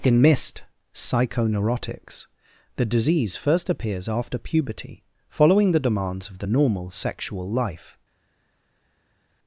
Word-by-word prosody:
In 120 Hz, -2 st, +5 dB
mist 150 Hz, +1 st, +4 dB, 0.3 s
psychoneurotics 115 Hz, -1 st, 0 dB, 0.5 s
the 125 Hz, -, 0 dB
disease 120 Hz, -, +2 dB
first 170 Hz, +5 st, +1 dB
appears 105 Hz, -, -3 dB
after 120 Hz, +2 st, -3 dB
puberty 140 Hz, -4 st, -4 dB, 0.3 s
following 185 Hz, +5 st, +4 dB
the 160 Hz, -, +4 dB
demands 95 Hz, -7 st, -2 dB
of 95 Hz, -2 st, -16 dB
the 100 Hz, -, -6 dB
normal 105 Hz, -6 st, +1 dB
sexual 90 Hz, +1 st, -2 dB
life. 105 Hz, -8 st, -5 dB
115 Hz, 110 wpm, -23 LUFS, 100-140 Hz, 0.5 s, In